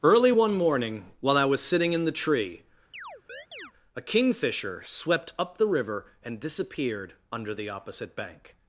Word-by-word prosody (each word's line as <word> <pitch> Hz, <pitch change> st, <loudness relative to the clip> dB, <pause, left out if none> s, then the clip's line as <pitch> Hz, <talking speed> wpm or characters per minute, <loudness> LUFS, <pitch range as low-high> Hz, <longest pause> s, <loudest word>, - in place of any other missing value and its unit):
Early 250 Hz, +2 st, +7 dB
one 225 Hz, -4 st, +4 dB
morning, 120 Hz, -, -1 dB
while 140 Hz, +1 st, +2 dB
I 140 Hz, -, +5 dB
was 135 Hz, 0 st, +3 dB
sitting 170 Hz, -1 st, +5 dB
in 165 Hz, 0 st, 0 dB
the 160 Hz, -1 st, +1 dB
tree, 335 Hz, -, -1 dB, 1.3 s
a -, -, -8 dB
kingfisher 240 Hz, +3 st, 0 dB
swept 165 Hz, 0 st, -1 dB
up 180 Hz, +1 st, -5 dB
the 220 Hz, -, +3 dB
river 105 Hz, -, -3 dB, 0.2 s
and 115 Hz, -2 st, -10 dB
disappeared 120 Hz, -, -2 dB, 0.2 s
under 110 Hz, -2 st, -7 dB
the 105 Hz, 0 st, -8 dB
opposite 95 Hz, -1 st, -8 dB
bank. -, -, -13 dB
155 Hz, 150 wpm, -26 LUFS, 110-180 Hz, 1.3 s, Early